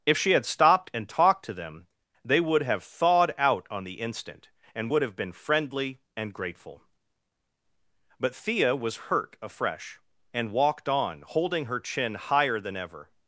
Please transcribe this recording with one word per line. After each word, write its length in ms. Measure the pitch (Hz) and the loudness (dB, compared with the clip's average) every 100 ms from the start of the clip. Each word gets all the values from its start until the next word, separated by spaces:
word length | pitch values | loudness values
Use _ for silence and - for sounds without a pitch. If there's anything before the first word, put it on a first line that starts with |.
If 120 | - 151 | 2 2
she 140 | 196 | 4
had 140 | 170 | 2
stopped 440 | 117 - 160 185 - | 0 4 6 6 2
and 140 | 117 104 | -8 -6
talked 380 | - 180 185 | 4 4 4
to 80 | - | -6
them, 340 | 90 85 78 90 _ _ _ | -8 -10 -12 -20 _ _ _
they 160 | 113 151 | 0 2
would 240 | 160 156 | 4 2
have 200 | 131 101 | 2 -2
thawed 500 | - - 170 175 175 - | -2 0 4 4 4 4
out 300 | 139 104 - | 2 2 -2
on 140 | 101 | -8
the 160 | 92 92 | -8 -6
instant 500 | 113 113 - - - _ _ | -6 -6 -12 -16 -20 _ _
and 180 | 110 113 | -8 0
would 120 | 151 | 0
have 140 | 131 | 0
been 180 | 98 95 | -4 -8
friendly 680 | - - 151 143 135 135 127 _ | -8 0 0 0 -4 -6 -8 _
and 180 | - 107 | -8 -8
grateful. 500 | 101 90 85 - 71 _ _ _ _ _ _ _ _ _ _ _ _ _ _ | -6 -8 -8 -18 -20 _ _ _ _ _ _ _ _ _ _ _ _ _ _
But 160 | 127 | -4
Thea 400 | - - 226 131 | -2 -4 2 2
was 220 | 135 117 - | 2 -2 -6
hurt 400 | - 165 - - | -2 -2 -2 -14
afresh, 580 | 107 - 110 80 - - _ _ _ | -16 -4 -4 -4 -14 -18 _ _ _
and 180 | 120 113 | -6 -2
walked 380 | 110 143 - - | 2 0 0 -2
on, 340 | 139 107 76 | -2 -2 -6
holding 420 | 71 160 175 170 | -4 -4 -2 -4
her 140 | 127 123 | -4 -6
chin 360 | - - 120 | -6 -4 -4
higher 440 | 101 - 143 143 110 | -4 0 2 2 0
than 180 | 98 98 | -4 -8
ever. 320 | 87 82 73 _ | -8 -12 -18 _